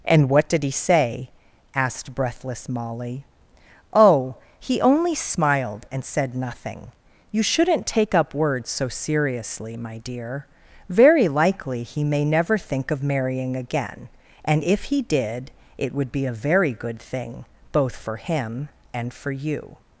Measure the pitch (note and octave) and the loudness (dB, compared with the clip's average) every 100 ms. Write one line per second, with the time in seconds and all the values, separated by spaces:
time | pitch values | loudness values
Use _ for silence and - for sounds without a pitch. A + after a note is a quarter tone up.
0 | - D#3+ C3+ C#3 - E3 C#3+ - - E3+ | 6 4 6 4 4 0 0 -4 2 4
1 | A#2+ G#2+ B2+ - _ _ _ C3+ C3 - | 4 -4 -12 -18 _ _ _ -2 -2 -4
2 | - B2+ B2+ - C3 A#2+ - B2 A#2 A#2 | -10 -4 -4 -4 -10 -10 -8 -6 -6 -8
3 | A#2+ B2+ - _ _ _ _ - _ - | -8 -10 -12 _ _ _ _ -20 _ 6
4 | G#3+ D3 C3 - _ _ - B3+ B3+ D4 | 8 8 2 -10 _ _ -4 2 4 4
5 | F4 D#4 - - D3+ C#3 A#2+ G#2 - C3 | 2 -2 -4 0 2 2 -2 -8 -8 -10
6 | - - C3+ B2+ B2+ - A2 - - _ | -4 -4 -2 -4 -8 -8 -12 -12 -16 _
7 | _ _ _ G#3 G#3+ - E4 A#3 - A3+ | _ _ _ -2 0 2 2 2 0 0
8 | G#3+ F3 D3+ C#3+ D#3 B2+ B2 - C3 - | 2 2 0 -2 -2 -2 -6 -6 -6 -6
9 | - D3+ D3 B2 G#2+ - A2 A2+ A#2 A2+ | -2 0 0 -4 -8 -10 -10 -10 -10 -12
10 | B2+ B2 A#2 C#3 - _ - - - F3+ | -12 -10 -8 -10 -12 _ -20 -20 -2 8
11 | C4+ E4 F3+ C#3 E3+ F#3+ - B2 A#2 D3+ | 8 8 4 4 2 2 -6 -6 -6 -2
12 | D3 D3 D3 D#3 E3+ A3 - C3+ C3 C#3+ | 0 2 2 2 2 -2 -2 -6 -2 -2
13 | C#3+ C#3 C3 C3 B2+ B2+ B2 D3+ A2+ - | 0 0 -2 -2 -4 -6 -4 -4 -4 -10
14 | A#2+ - _ - - D3+ D#3+ G#3 - C#4+ | -18 -20 _ -10 0 0 2 0 0 -4
15 | A#3+ C#3+ A2 A#2+ C3 - - - C3 C#3 | 0 0 0 -6 -12 -20 -20 -6 -4 -2
16 | C3+ C#3+ C3+ A2+ C#3 F#3 E3 A2+ A#2+ A2+ | -2 -2 -4 -4 0 2 2 -2 -8 -8
17 | - C3 A#2+ A#2+ B2 _ - D3+ C3 - | -8 -8 -8 -12 -18 _ -2 0 0 -4
18 | - G#2+ - D#3 A2 A#2+ D3 _ _ B2 | -8 -8 -4 -4 -2 -6 -10 _ _ -6
19 | A#2+ - C#3+ C3+ D3+ D3 - - _ _ | -6 -8 -8 -6 -4 -6 -8 -20 _ _